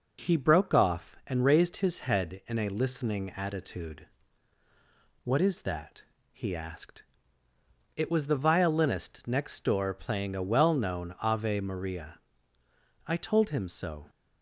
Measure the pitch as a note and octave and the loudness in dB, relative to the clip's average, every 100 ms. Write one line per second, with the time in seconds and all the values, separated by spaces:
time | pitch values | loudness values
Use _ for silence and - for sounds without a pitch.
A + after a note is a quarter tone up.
0 | _ - - E3 C3 E3 G3+ C#3 F#2+ E2+ | _ -10 0 2 6 4 6 4 4 2
1 | - - - B2+ C3 D3+ F3 - F#3 - | -6 -20 -4 2 4 6 4 0 -2 -2
2 | - G#2 E2+ F#2+ - A#2 G#2 G2 B2+ - | 0 0 0 -8 -6 -2 -2 -2 -2 -2
3 | A#2 G#2 F#2+ G2 G2 G2 - F2+ E2 D#2 | -4 -2 -4 -6 -6 -6 -8 -8 -8 -10
4 | D#2 _ _ _ _ _ _ _ _ _ | -18 _ _ _ _ _ _ _ _ _
5 | _ _ - C#3 G3 F3+ G2 D#2 D#2 - | _ _ -2 2 2 0 -4 -6 -8 -20
6 | _ _ _ _ G#2+ E2+ D#2+ D#2+ - - | _ _ _ _ -6 -4 -8 -12 -16 -20
7 | _ _ _ _ _ _ _ _ _ - | _ _ _ _ _ _ _ _ _ -6
8 | D#3 E3 C#3+ C#3+ D3+ E3+ F3 D#3 D3+ G2 | -2 0 0 2 4 4 4 4 2 0
9 | - - - B2+ - - - G2 G2 F#2+ | -6 -10 -4 -4 -4 -4 0 0 0 -4
10 | - G#2 G2 F#2+ F#2 A#2 E3 D#3 G2 F2+ | -4 -4 -2 -4 0 4 4 2 0 -2
11 | F2 - A2 A2 A2 G#2 G2 F#2+ F#2+ F2+ | -6 -4 -2 0 0 -2 -2 -4 -4 -6
12 | D#2+ - _ _ _ _ _ _ _ _ | -10 -18 _ _ _ _ _ _ _ _
13 | - E3+ - G#3+ G#3+ D3 F#2 - F2 D2+ | -6 -6 2 2 2 0 -4 -6 -6 -8
14 | - _ _ _ | -14 _ _ _